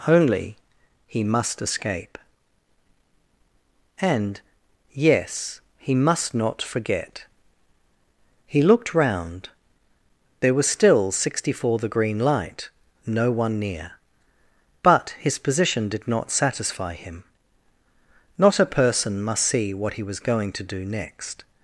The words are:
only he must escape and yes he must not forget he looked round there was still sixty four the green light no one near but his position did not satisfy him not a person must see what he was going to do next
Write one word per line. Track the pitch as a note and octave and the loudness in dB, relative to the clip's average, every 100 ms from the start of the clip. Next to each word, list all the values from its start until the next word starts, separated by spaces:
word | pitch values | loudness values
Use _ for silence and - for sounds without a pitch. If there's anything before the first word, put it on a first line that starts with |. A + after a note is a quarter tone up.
| - | 6
only | E3+ D3+ F#2+ F#2 - _ _ _ _ | 4 6 0 -4 -16 _ _ _ _
he | _ A#2+ | _ -2
must | G#2+ A#2+ - - | 0 0 0 -6
escape | A2 - A2 F2 - - _ _ _ _ _ _ _ _ _ _ _ _ _ _ _ _ _ - | -6 -4 -4 -6 -8 -20 _ _ _ _ _ _ _ _ _ _ _ _ _ _ _ _ _ -4
and | F#3+ B2+ G2+ G2 _ _ _ _ _ | 0 0 -2 -6 _ _ _ _ _
yes | C3+ D#3 A2+ - - - - _ _ | 2 4 4 0 -10 -10 -14 _ _
he | - | -2
must | C3 D3 E3+ - | 2 2 0 -2
not | A#2 A2+ - | -2 -2 -4
forget | - B2+ A2 F#2 - - - _ _ _ _ _ _ _ _ _ _ _ _ | -8 -6 -2 -4 -4 -16 -20 _ _ _ _ _ _ _ _ _ _ _ _
he | D3 | 2
looked | D#3+ A#3 - | 4 2 0
round | E3 C3+ F#2+ E2 F2+ - _ _ _ _ _ _ _ _ _ | 0 0 -2 -6 -12 -16 _ _ _ _ _ _ _ _ _
there | C3 | 2
was | C3 C#3 | 2 0
still | - G#3 C3+ F#2+ | 4 6 6 4
sixty | - D#3 - - | -2 -4 -4 -6
four | - B2 A2+ | -2 -2 0
the | A2 | -2
green | A#2 A2 G#2+ | 0 0 0
light | B2+ C3+ E2 - - _ _ _ | 0 0 -4 -10 -16 _ _ _
no | - A2 A#2+ | -4 0 0
one | A#2 A2+ G#2+ | 0 0 -2
near | G#2 E2 D#2 - _ _ _ _ _ _ _ _ | -4 -6 -12 -18 _ _ _ _ _ _ _ _
but | F3+ D#3+ - - | 4 4 2 -4
his | D#3 - | -4 -2
position | - C3+ F3+ B2 G#2+ | -2 0 0 0 -2
did | G#2 - | -4 -2
not | A2+ - | -4 -2
satisfy | - C#3 - A2 - F2+ | 0 0 0 -8 -6 -8
him | E2 - E2+ - _ _ _ _ _ _ _ _ _ _ - | -8 -14 -16 -18 _ _ _ _ _ _ _ _ _ _ 4
not | G3 G3 | 4 6
a | |
person | F#3+ - B2 A2+ - G2+ | 2 4 2 2 -2 -2
must | G#2+ G#2+ | -2 -2
see | - B2+ G2+ | 0 0 -2
what | G2 G#2 | -4 -6
he | G#2+ | -6
was | G2+ F#2+ | -8 -6
going | - A#2 G2+ | -2 0 -2
to | - | -6
do | F#2+ G2 F#2+ | -8 -8 -6
next | G#2+ E2+ - - - _ _ | -6 -8 -12 -14 -14 _ _